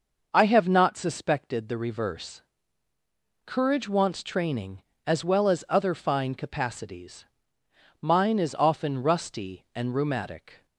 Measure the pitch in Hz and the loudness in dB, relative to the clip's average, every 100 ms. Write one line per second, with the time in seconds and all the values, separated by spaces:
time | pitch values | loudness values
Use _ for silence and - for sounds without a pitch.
0 | _ _ _ 165 208 226 175 185 185 - | _ _ _ 4 6 4 6 4 4 2
1 | 180 - - 143 _ 117 110 117 117 110 | -6 -4 -2 -2 _ -6 -4 -6 -4 -4
2 | 107 80 - - _ _ _ _ _ _ | -6 -6 -14 -18 _ _ _ _ _ _
3 | _ _ _ _ - - 262 285 208 196 | _ _ _ _ -6 0 2 0 0 2
4 | 196 165 - 196 170 123 95 95 _ _ | 2 0 -6 -2 -2 -4 -6 -14 _ _
5 | - 160 170 190 208 175 - 185 190 160 | -2 -2 2 2 4 0 2 2 2 -2
6 | - 139 131 131 147 151 131 - 110 90 | -2 0 -2 -6 -8 -4 -6 -6 -14 -14
7 | 87 - _ _ _ _ _ _ _ _ | -16 -20 _ _ _ _ _ _ _ _
8 | 151 175 208 220 160 - 151 156 151 135 | 2 2 4 2 0 2 2 2 -4 0
9 | 135 165 - - 95 92 _ 117 120 127 | 0 0 -2 -10 -10 -12 _ -6 -2 -2
10 | 147 127 95 80 _ - _ | -2 -4 -6 -12 _ -20 _